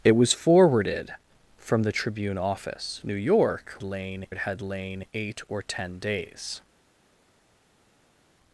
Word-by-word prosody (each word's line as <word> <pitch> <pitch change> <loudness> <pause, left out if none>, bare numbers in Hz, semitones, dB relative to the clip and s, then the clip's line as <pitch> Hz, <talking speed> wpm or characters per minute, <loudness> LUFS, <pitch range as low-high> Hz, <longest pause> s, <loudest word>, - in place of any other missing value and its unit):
It 110 - +8
was 120 0 +7
forwarded 165 - +5 0.5
from 115 -2 +2
the 105 - +1
Tribune 105 -4 -3
office, 95 +1 -5
New 105 - -5
York 100 0 +2
lain 95 -1 -8
it - - -10
had 100 -1 -4
lain 95 -1 -8
eight 105 0 -5
or 100 -1 -6
ten 90 -1 -6
days. 105 +2 -5
100 Hz, 120 wpm, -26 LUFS, 95-110 Hz, 0.5 s, It